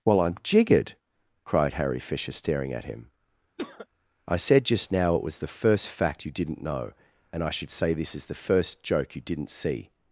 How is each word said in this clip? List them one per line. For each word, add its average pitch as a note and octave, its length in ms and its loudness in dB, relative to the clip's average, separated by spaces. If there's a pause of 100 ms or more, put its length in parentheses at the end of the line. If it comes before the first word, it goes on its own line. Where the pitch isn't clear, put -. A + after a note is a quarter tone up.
"Well, G2+ 180 6
I'm E2+ 220 2
jiggered!" G3+ 520 6 (480)
cried D2 300 2
Harry C2 260 -2
Fisher, - 320 -6
staring C2+ 420 -2
at A#1+ 120 -8
him. A1+ 260 -12 (1160)
"I E2+ 100 0
said C3+ 280 4
just - 260 0
now F2+ 240 2
it - 80 0
was D#2 160 -8
the - 80 -8
first - 400 0
fact - 380 -4
you D2+ 80 -8
didn't D#2+ 280 -4
know, C2 320 -6 (380)
and E2 140 -4
I D#2 60 -2
should - 200 -6
say E2 220 0
this D#2+ 220 -2
is D2 120 -10
the - 160 -12
first - 400 0
joke D2 320 -2
you - 60 -10
didn't D2 300 -6
see." B1 400 -6 (200)